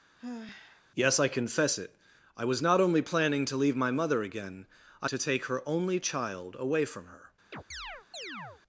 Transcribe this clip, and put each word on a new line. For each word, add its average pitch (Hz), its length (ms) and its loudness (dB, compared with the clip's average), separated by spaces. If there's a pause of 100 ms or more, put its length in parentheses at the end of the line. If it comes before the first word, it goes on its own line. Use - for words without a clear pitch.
(920)
Yes, 131 260 4
I 139 80 6
confess 131 500 2
it, 92 180 -10 (400)
I 117 80 -6
was 127 180 0
not 175 180 6
only 175 220 6
planning 147 440 2
to 135 100 -4
leave 139 200 4
my 127 160 2
mother 143 300 2
again 95 440 -8 (380)
I 131 60 -2
to 135 100 -2
take 131 300 0
her 127 200 -2
only 180 320 0
child 98 580 -4
away 143 280 2
from 90 220 -12
her. 85 240 -20 (1400)